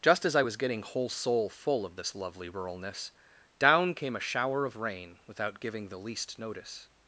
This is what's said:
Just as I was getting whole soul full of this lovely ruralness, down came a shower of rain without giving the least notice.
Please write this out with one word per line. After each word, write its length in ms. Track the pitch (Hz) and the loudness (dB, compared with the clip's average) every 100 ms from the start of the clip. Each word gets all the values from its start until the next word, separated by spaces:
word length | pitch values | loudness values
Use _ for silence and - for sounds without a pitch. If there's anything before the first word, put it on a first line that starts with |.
Just 240 | - 233 | 8 6
as 100 | 185 | 6
I 80 | 143 | 4
was 160 | 123 107 | 2 0
getting 260 | 127 110 | -2 -2
whole 260 | 104 131 123 | -4 -2 -2
soul 400 | - 127 120 101 | -2 2 2 2
full 360 | - - 135 | -2 0 0
of 100 | 98 | 0
this 200 | 90 87 | -6 -8
lovely 340 | 101 92 90 87 | -6 -8 -6 -8
ruralness, 640 | 92 92 90 95 - - _ - - _ _ | -6 -6 -6 -8 -8 -12 _ -20 -20 _ _
down 380 | 139 160 180 | 6 6 4
came 200 | 170 139 | 0 -4
a 60 | 110 | -4
shower 440 | - 123 131 139 | -2 0 0 0
of 120 | 135 110 | -2 -2
rain 420 | 113 92 87 87 - | -4 -4 -12 -16 -16
without 320 | 110 107 101 | -6 -6 -4
giving 300 | 117 110 101 | -6 -6 -8
the 80 | 92 | -8
least 420 | 107 110 - - | -8 -6 -8 -8
notice. 500 | 110 98 - - - _ | -10 -10 -12 -16 -18 _